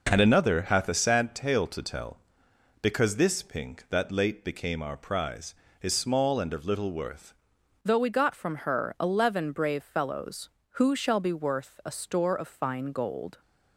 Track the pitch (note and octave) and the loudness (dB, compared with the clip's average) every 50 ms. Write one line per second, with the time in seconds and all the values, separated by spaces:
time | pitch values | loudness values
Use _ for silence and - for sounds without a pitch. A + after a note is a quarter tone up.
0 | _ - G2+ G2 G#2 A2 B2+ F#3+ E3+ A2 E2+ D#2+ F#2 - G2+ F#2+ - - F2 - | _ 4 6 8 8 8 8 6 6 4 2 2 2 2 2 2 2 2 -2 0
1 | - A#2 A#2 A#2 A#2+ A2+ - - - C#3 C#3 A2+ F2 - - - - - - C2 | 2 4 4 4 2 0 -6 -6 -2 0 2 0 0 -2 -4 -8 -8 -8 -8 -8
2 | A#1+ A1+ - - _ _ _ _ _ _ _ _ _ _ _ _ - G#2+ - - | -8 -10 -12 -16 _ _ _ _ _ _ _ _ _ _ _ _ -2 0 2 4
3 | A#2+ G#2+ G2+ A2 D#3+ F#3+ - - - - - E2 C2+ B1+ - - - _ F#2 F2+ | 2 2 4 2 2 2 2 -2 -8 -8 -8 -6 -6 -6 -10 -16 -8 _ -2 -2
4 | F#2 - F#2+ G2 G2+ G#2+ G#2+ - _ F2+ E2+ - - F2 E2+ D#2+ D2+ D2 C#2+ - | 0 0 0 0 0 0 0 -4 _ -8 -8 -4 -4 -4 -4 -4 -4 -8 -8 -10
5 | - - G2 F#2 D#2+ C2+ A#1+ A1+ - - - _ _ _ _ _ - F#2 - - | -6 -4 -2 -2 -2 -4 -6 -10 -14 -16 -18 _ _ _ _ _ -4 -2 -2 -2
6 | - B2 B2+ C3+ C#3 C#3 C#3 B2 F2+ D#2+ D#2+ D#2 D2 F#2+ G#2 G2+ G#2 G2 F2 D#2+ | -2 0 0 2 2 2 0 0 -2 -2 -4 -4 -2 -2 -2 0 -2 -4 -2 -4
7 | C#2+ A#1+ - - - - _ _ _ _ _ _ _ _ _ _ _ G3 A3+ A#3 | -6 -6 -8 -12 -20 -20 _ _ _ _ _ _ _ _ _ _ _ 0 2 2
8 | B3 B3 G#3+ C4 C#4+ D4 - - - F3 D#3 C#3+ - D3+ C3 A#2+ A2+ - - _ | 2 0 0 0 0 0 -2 -4 -8 -8 -8 -6 -2 -2 0 0 -2 -4 -4 _
9 | - F3+ F#3+ G#3 A3+ A#3+ G3+ F#3 D#3+ D3+ C#3+ - D#3 D3+ D3 C#3+ - - _ D#3+ | -2 0 2 2 2 2 0 -2 -4 -4 -2 -2 -2 0 -2 -4 -6 -4 _ -2
10 | C#3+ C3+ C#3 C#2+ - - - - - _ _ _ _ _ _ - B3 C4+ C#4 - | -2 -2 -4 -8 -8 -10 -12 -12 -14 _ _ _ _ _ _ 2 2 2 2 0
11 | - - A3+ G#3 F3+ F3+ F3 D3+ D3+ C#3+ C3+ C3 C3 - - - _ B2 - - | 0 0 0 2 0 -2 -2 0 -2 -2 -2 -2 -4 -10 -20 -14 _ -10 -10 -10
12 | - _ - F3+ E3+ F3 F#3 - E3 - - _ C#3+ C3 B2+ B2+ C3 C#3 C#3 C3 | -8 _ 0 0 2 2 0 -2 -4 -10 -6 _ -4 -2 -2 -4 -6 -6 -4 -4
13 | A#2+ G2+ C2+ C2 B1 F2+ - _ _ _ _ _ _ _ _ | -4 -4 -4 -6 -8 -10 -12 _ _ _ _ _ _ _ _